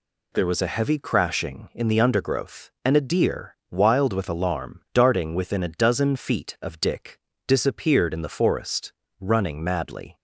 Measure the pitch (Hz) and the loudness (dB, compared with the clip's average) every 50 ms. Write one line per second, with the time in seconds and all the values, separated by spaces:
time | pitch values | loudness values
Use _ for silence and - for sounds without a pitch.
0 | _ _ _ _ _ _ _ 104 95 87 90 - 92 82 - - 110 127 156 143 | _ _ _ _ _ _ _ -2 0 0 0 -2 -2 -4 -2 -2 -2 -2 -2 -4
1 | - - - 104 92 85 - - - 78 67 - 110 - _ - 117 110 110 110 | -2 0 2 2 2 2 -2 -4 -4 -6 -8 -10 -16 -16 _ -2 0 0 2 4
2 | 113 127 113 98 85 - 71 57 52 - - - - _ _ _ _ 131 139 151 | 4 4 2 0 0 0 -4 -4 -4 -8 -16 -20 -20 _ _ _ _ 4 4 4
3 | 139 127 160 185 160 90 67 - - - _ _ _ _ 87 90 101 110 120 139 | 2 2 2 2 2 2 0 -4 -10 -14 _ _ _ _ 0 4 4 4 4 4
4 | 143 123 101 92 92 - 85 85 90 90 80 67 65 - 85 - _ _ _ 120 | 2 0 0 -2 -2 -2 -2 -2 0 0 -2 -2 -6 -10 -14 -18 _ _ _ 4
5 | 123 131 117 92 80 78 82 90 90 - 101 95 90 85 80 - 113 117 123 120 | 4 4 4 2 -2 -2 -2 -4 -2 -2 -2 -4 -4 -4 0 2 2 2 4 2
6 | 143 143 139 - - - 123 85 - - - _ - 82 82 - - - 69 - | 2 0 0 -2 -2 -4 -4 -4 -4 -12 -16 _ -10 -10 -8 -2 -2 -2 -2 -2
7 | _ - - _ _ _ _ _ _ - 131 131 - 139 113 - - 165 147 107 | _ -20 -20 _ _ _ _ _ _ 0 0 2 2 -2 -4 -2 0 2 4 4
8 | 90 82 76 82 80 76 - - 117 107 82 64 - - - - - - _ _ | 2 2 -2 -6 -6 -8 -2 0 0 2 2 0 -4 -8 -8 -8 -10 -12 _ _
9 | _ _ _ _ 95 95 110 113 101 85 73 76 80 87 90 87 78 - 58 50 | _ _ _ _ -2 0 0 0 0 -2 -4 -4 -2 -2 -2 -2 -4 -6 -8 -12
10 | 50 - - _ | -12 -14 -18 _